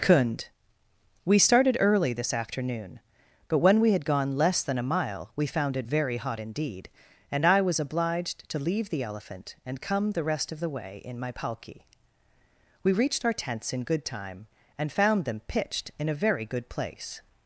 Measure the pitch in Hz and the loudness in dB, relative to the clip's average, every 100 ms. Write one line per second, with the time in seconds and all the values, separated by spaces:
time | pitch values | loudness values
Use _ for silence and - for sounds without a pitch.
0 | - 165 120 117 - _ _ _ _ _ | 8 6 6 -2 -10 _ _ _ _ _
1 | _ _ - 202 - 240 262 233 202 208 | _ _ 2 4 6 6 4 4 2 4
2 | 147 120 117 120 113 - 127 117 95 98 | 2 -2 -2 -4 -4 -4 -4 -4 -8 -14
3 | _ _ _ _ _ 151 175 214 226 190 | _ _ _ _ _ 4 6 6 4 2
4 | 147 143 139 135 165 175 - 127 127 175 | 2 0 0 2 2 2 -2 -2 0 -2
5 | 123 95 82 - 147 160 143 131 110 151 | -2 -6 -8 -4 -2 0 0 -2 -2 0
6 | 139 120 135 110 110 110 151 92 - _ | 0 -2 -4 -6 -6 -4 -6 -6 -14 _
7 | - _ _ 143 165 196 185 160 143 160 | -20 _ _ 2 6 6 4 0 -2 0
8 | 170 170 175 - - 151 143 208 202 147 | 0 -2 -4 -10 -6 -4 -2 -2 -2 -4
9 | 113 104 - 92 - - - 131 - 196 | -4 -8 -10 -14 -14 -14 -10 -8 -2 0
10 | 208 185 156 151 - 151 165 131 95 98 | 0 0 -2 -2 -4 -4 -4 -4 -8 -10
11 | - 123 123 - 135 113 - - _ _ | -10 -6 -6 -4 -6 -6 -10 -18 _ _
12 | _ _ _ _ _ _ _ _ 190 190 | _ _ _ _ _ _ _ _ 2 4
13 | 269 - 233 220 - 113 - 127 123 160 | 2 2 0 -2 -4 -6 -4 -4 0 -2
14 | - 113 98 92 110 _ _ - 151 - | -2 -8 -10 -12 -16 _ _ -6 -4 2
15 | 208 214 135 110 - 233 - - - - | 2 2 0 -6 -4 -4 -4 -8 -10 -4
16 | 151 147 214 147 110 123 117 - 104 - | -4 0 0 0 -2 -4 -4 -6 -6 -8
17 | - - _ _ | -14 -14 _ _